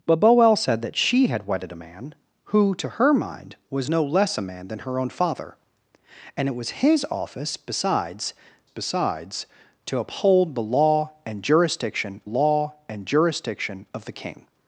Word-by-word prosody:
But 165 Hz, -1 st, +4 dB
Boel 230 Hz, 0 st, +7 dB
said 115 Hz, -, 0 dB
that 115 Hz, -, -7 dB
she 255 Hz, +2 st, +4 dB
had 105 Hz, -, -4 dB
wedded 95 Hz, -3 st, -4 dB
a -, -, -11 dB
man 90 Hz, -, -14 dB, 0.3 s
who, 205 Hz, -2 st, +3 dB
to -, -, -5 dB
her 275 Hz, +6 st, +4 dB
mind, 270 Hz, -, -3 dB
was 135 Hz, 0 st, -3 dB
no 165 Hz, 0 st, +2 dB
less 185 Hz, +8 st, +1 dB
a -, -, -2 dB
man 95 Hz, -1 st, -10 dB
than 110 Hz, 0 st, -8 dB
her 130 Hz, +4 st, -5 dB
own 130 Hz, -1 st, -2 dB
father; 175 Hz, -6 st, -3 dB, 0.8 s
and 140 Hz, 0 st, -1 dB
it 135 Hz, -, -4 dB
was 120 Hz, -1 st, -5 dB
his 290 Hz, +1 st, +3 dB
office, -, -, -5 dB
besides -, -, -3 dB, 0.3 s
besides, -, -, -4 dB, 0.4 s
to -, -, -3 dB
uphold 185 Hz, -6 st, +2 dB
the 120 Hz, -, -2 dB
law 155 Hz, +7 st, +2 dB
and 105 Hz, -2 st, -8 dB
jurisdiction 150 Hz, -, +1 dB
law 150 Hz, +6 st, +1 dB
and 105 Hz, -3 st, -9 dB
jurisdiction 115 Hz, -, -1 dB
of -, -, -10 dB
the -, -, -11 dB
king. -, -, -12 dB
150 Hz, 170 wpm, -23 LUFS, 110-180 Hz, 0.8 s, Boel